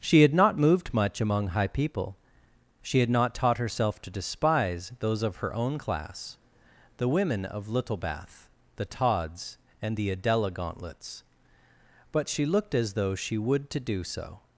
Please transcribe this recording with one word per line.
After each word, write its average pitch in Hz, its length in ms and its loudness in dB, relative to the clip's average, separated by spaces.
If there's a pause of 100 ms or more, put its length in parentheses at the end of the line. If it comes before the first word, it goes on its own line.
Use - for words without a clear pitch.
She 151 200 8
had 143 100 6
not 185 240 4
moved 160 380 4
much 104 260 2
among 104 280 0
high 98 180 2
people; 101 500 -4 (640)
she - 200 2
had 120 80 2
not 120 260 2
taught 120 240 2
herself 110 420 -2
to - 80 -12
despise 95 880 -2
those 110 240 0
of 107 160 -2
her - 160 -4
own 127 240 -2
class, 80 640 -6 (600)
the 123 100 0
women 139 360 0
of 101 220 -8
Littlebath, 107 800 -6 (300)
the - 80 -4
Todds 87 760 -2 (240)
and 107 140 -2
the 101 140 0
Adela 101 420 0
Gauntlets; 85 720 -10 (880)
but 151 160 -2
she 143 180 -2
looked 196 280 0
as 117 180 0
though 98 240 0
she - 200 -4
would 135 340 0
to 143 100 -4
do 104 240 -4
so. 90 340 -10 (200)